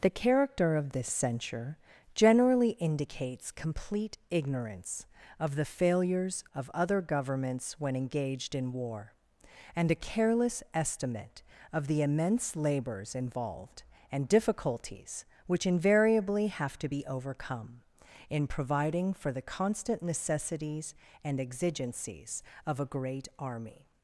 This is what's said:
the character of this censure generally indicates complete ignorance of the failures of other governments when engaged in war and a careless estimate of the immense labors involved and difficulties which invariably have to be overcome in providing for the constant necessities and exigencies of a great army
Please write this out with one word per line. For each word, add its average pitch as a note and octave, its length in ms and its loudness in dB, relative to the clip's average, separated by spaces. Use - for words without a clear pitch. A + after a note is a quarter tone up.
the A#3 80 6
character B3 640 4
of C#3+ 180 -2
this B2+ 140 -2
censure A#2+ 680 -2
generally A#3+ 560 8
indicates D3 800 -2
complete G#3 680 -4
ignorance B2+ 760 -2
of D#3 160 -2
the D3+ 100 0
failures F3+ 760 2
of C#3 180 -6
other F3+ 280 2
governments C3+ 760 -2
when C#3 180 -2
engaged C3+ 600 -2
in B2+ 160 -2
war A#2 420 -6
and E3+ 160 4
a D#3+ 40 6
careless A3+ 680 0
estimate C3 680 -4
of D#3 140 -2
the D3+ 160 2
immense D#3+ 540 2
labors C3 580 -2
involved A#2+ 680 -6
and C#3 160 -2
difficulties - 960 0
which F3+ 220 0
invariably G#3 800 4
have D3 320 -4
to D3 100 -4
be C#3 180 -4
overcome B2+ 760 -8
in D3 180 0
providing D#3 680 0
for C#3 200 -4
the C3 80 -4
constant - 600 -2
necessities D#3 960 -4
and C#3 160 -2
exigencies C3 1000 -6
of C#3+ 140 -2
a C#3+ 60 0
great C3 420 -6
army A#2 520 -10